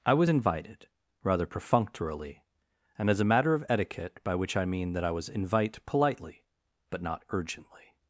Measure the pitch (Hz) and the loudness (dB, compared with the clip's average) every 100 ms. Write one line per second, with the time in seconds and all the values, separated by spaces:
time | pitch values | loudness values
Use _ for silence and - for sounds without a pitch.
0 | 117 143 170 151 107 80 - - - _ | 4 4 6 4 2 -2 -8 -18 -20 _
1 | _ _ 95 90 85 110 - 123 107 - | _ _ 0 0 0 -6 2 2 2 -6
2 | 80 76 73 - _ _ _ _ _ - | -8 -6 -10 -14 _ _ _ _ _ -2
3 | 104 101 107 117 151 156 - 113 92 - | 0 4 4 4 4 0 0 0 0 -6
4 | 90 - 101 90 92 98 92 92 90 87 | -10 -8 -4 -2 0 0 0 -2 -2 -2
5 | 85 85 82 104 92 110 107 - - 143 | -2 -2 -4 -6 0 0 0 -6 -4 0
6 | 143 - 117 - _ _ _ _ _ 90 | 0 -2 -12 -18 _ _ _ _ _ -8
7 | 87 80 - 95 85 - - - - _ | -6 -8 -4 -4 -4 -10 -14 -20 -20 _